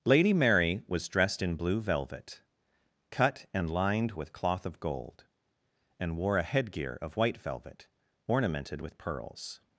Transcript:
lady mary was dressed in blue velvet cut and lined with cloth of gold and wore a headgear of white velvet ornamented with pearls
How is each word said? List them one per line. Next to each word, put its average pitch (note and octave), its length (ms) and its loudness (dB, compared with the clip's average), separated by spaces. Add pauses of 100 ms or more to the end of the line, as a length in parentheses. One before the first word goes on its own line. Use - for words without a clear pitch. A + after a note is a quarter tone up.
lady D#3+ 300 6
mary G#2+ 540 4
was F2 200 -2
dressed F#2+ 360 2
in F2+ 100 0
blue F2 260 0
velvet D2 640 -4 (680)
cut - 420 0
and F2 160 0
lined G2+ 440 0
with D#2 200 -8
cloth F2+ 320 -2
of F2 140 -8
gold C2 460 -8 (760)
and E2 180 -4
wore F#2+ 220 0
a E2+ 100 -4
headgear F#2+ 520 -4
of D#2+ 180 -8
white A2+ 220 0
velvet - 480 -10 (400)
ornamented D#2+ 560 -2
with D#2+ 180 -10
pearls - 640 -10 (180)